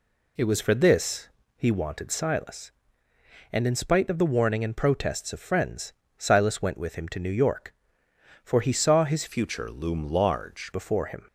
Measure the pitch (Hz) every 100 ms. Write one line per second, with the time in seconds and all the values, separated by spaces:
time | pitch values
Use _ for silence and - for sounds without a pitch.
0 | _ _ _ - 110 104 - 110 175 92
1 | - - - _ _ _ 120 98 78 -
2 | - - 160 139 - - - _ _ _
3 | _ _ _ - - 113 123 123 - 175
4 | 190 165 170 123 113 110 110 113 143 135
5 | - - - - - 180 65 58 - _
6 | _ _ - 104 104 - 95 - 82 -
7 | 85 95 90 101 131 - - _ _ _
8 | _ _ _ - - 123 131 120 - 156
9 | 151 156 - - 104 - 57 62 82 82
10 | 73 85 98 65 50 - - 95 - 104
11 | 76 - -